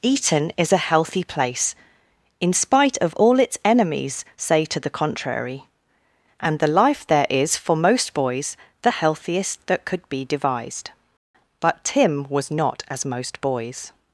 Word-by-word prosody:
Eton 170 - +2
is 170 0 +2
a 190 - +2
healthy 165 +3 +1
place, 125 -6 -1 0.6
in 180 0 +1
spite 265 +7 +4
of 170 -2 -1
all 240 +5 +6
its 255 - +2
enemies 205 - +1
say 160 -1 +1
to - - -4
the - - -5
contrary, 135 -3 -5 0.7
and 160 -2 -1
the 150 0 +1
life 280 - +4
there 150 -3 +3
is 135 +4 +2
for 170 - 0
most 180 +10 +2
boys 135 0 -2 0.2
the 240 - +4
healthiest 170 -1 -1
that 185 - -1
could 185 -1 -6
be 135 -1 -6
devised. 130 -3 -4 0.7
But - - 0
Tim 150 - +2
was 140 -1 -2
not 155 -1 -2
as 135 -2 -5
most 125 -2 -7
boys. 125 -3 -5
155 Hz, 155 wpm, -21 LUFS, 135-185 Hz, 0.7 s, all